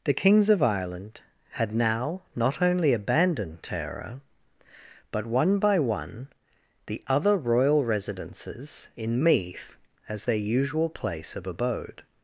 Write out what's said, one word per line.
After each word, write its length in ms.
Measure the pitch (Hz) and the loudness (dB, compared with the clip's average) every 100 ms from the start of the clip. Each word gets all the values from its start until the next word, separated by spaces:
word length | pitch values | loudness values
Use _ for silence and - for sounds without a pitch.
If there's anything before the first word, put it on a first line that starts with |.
The 100 | - | -2
Kings 360 | 139 190 214 208 | 2 6 6 6
of 140 | 202 | 4
Ireland 580 | 131 98 92 90 104 - _ _ _ | 4 2 -2 -6 -10 -16 _ _ _
had 220 | - 110 | -4 0
now 500 | 110 117 113 131 185 _ | 2 2 0 -2 -6 _
not 260 | 120 120 - | 0 0 2
only 300 | 180 180 160 | 0 2 2
abandoned 680 | 113 101 131 185 139 87 80 | 2 2 2 2 0 -4 -8
Tara, 600 | - 87 76 73 85 131 _ _ _ _ _ - - - _ | -6 -6 -4 -8 -10 -12 _ _ _ _ _ -20 -20 -20 _
but 160 | 107 113 | -6 0
one 320 | 120 165 202 | 2 2 2
by 180 | 208 196 | 2 2
one, 520 | 127 92 76 104 135 _ _ _ _ _ - | 2 0 -4 -10 -14 _ _ _ _ _ -8
the 160 | 85 - | -8 0
other 300 | 135 190 202 | 0 2 0
royal 460 | 123 120 135 151 | 2 2 4 2
residences 1040 | 117 107 101 98 85 92 95 90 147 - - | 2 -2 -2 -6 -8 -10 -10 -10 -10 -10 -12
in 280 | - 113 117 | -6 -2 2
Meath 540 | 165 127 90 - - - _ _ - | 4 2 0 -12 -18 -20 _ _ -10
as 160 | 107 | -4
their 120 | - 110 | -2 -2
usual 520 | 104 120 135 156 160 | 0 0 0 -2 -2
place 480 | - 104 82 - 98 | -2 -4 -4 -6 -6
of 100 | 92 | -6
abode. 580 | 87 123 92 - - - _ | -4 -2 -2 -6 -14 -20 _